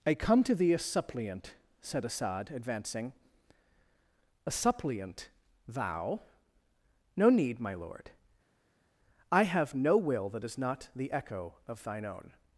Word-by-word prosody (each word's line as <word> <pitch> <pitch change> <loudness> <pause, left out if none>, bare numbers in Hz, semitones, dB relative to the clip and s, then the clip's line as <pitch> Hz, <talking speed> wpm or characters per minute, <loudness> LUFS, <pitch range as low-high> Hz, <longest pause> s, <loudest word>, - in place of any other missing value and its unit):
"I 155 0 +4
come 225 - +6
to 250 - +3
thee 180 -3 +5
a 170 - +1
suppliant," 115 - -4 0.3
said - - -4
Asad, 95 +2 -4
advancing. 120 -2 -6 1.3
"A - - -2
suppliant, 130 - -1 0.4
thou? - - -4 1.0
No 220 +4 +9
need, 130 - +4
my 115 -4 -5
lord. 85 -2 -13 1.2
I 190 - +8
have 170 -7 +1
no 140 +8 +5
will 130 - 0
that 115 +2 -8
is 115 0 -8
not 130 0 -4
the 130 +3 -6
echo 95 - -6
of 115 -1 -9
thine 105 -1 -7
own." 95 -2 -11
125 Hz, 135 wpm, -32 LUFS, 105-165 Hz, 1.3 s, No